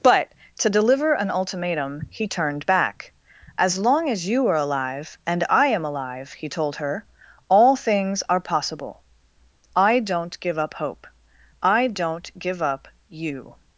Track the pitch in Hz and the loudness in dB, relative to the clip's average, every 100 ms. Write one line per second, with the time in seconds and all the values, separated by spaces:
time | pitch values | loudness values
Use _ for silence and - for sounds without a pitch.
0 | 254 185 143 _ - - 214 208 220 269 | 6 4 0 _ -20 -4 0 2 4 4
1 | 311 294 196 185 190 185 175 160 139 143 | 2 0 0 -2 -4 -4 -4 -2 -4 -6
2 | 165 - 214 - 151 147 - 185 117 - | -12 -8 -6 -2 -2 -2 0 2 2 -4
3 | - _ _ - - - 185 185 214 294 | -20 _ _ -20 -14 -2 0 2 2 2
4 | 330 202 170 247 247 160 143 139 131 135 | 0 -4 -2 0 2 0 0 -2 -4 -6
5 | 156 - - 175 - 196 285 202 151 143 | -12 -10 -4 -2 2 2 4 0 -2 -6
6 | 131 127 135 - 151 170 147 143 143 180 | -6 -10 -12 -12 -8 -2 -2 -2 -6 -6
7 | - _ - - _ 196 247 269 - 202 | -8 _ -20 -20 _ 6 8 4 2 0
8 | 190 196 - 180 - 160 - 147 127 - | 0 -4 0 -2 0 -2 -2 -8 -12 -14
9 | _ _ _ _ _ _ _ - 202 247 | _ _ _ _ _ _ _ 2 4 2
10 | 202 175 170 - 180 156 151 - 147 - | 0 -4 -4 -6 -4 -2 -4 -4 -8 -8
11 | - _ _ _ - _ 180 220 254 196 | -20 _ _ _ -20 _ 2 2 0 -2
12 | 165 165 - 180 180 180 151 135 - _ | -4 -4 -10 -8 -6 -2 -2 -4 -10 _
13 | _ 160 160 139 110 - _ | _ -8 -8 -8 -14 -20 _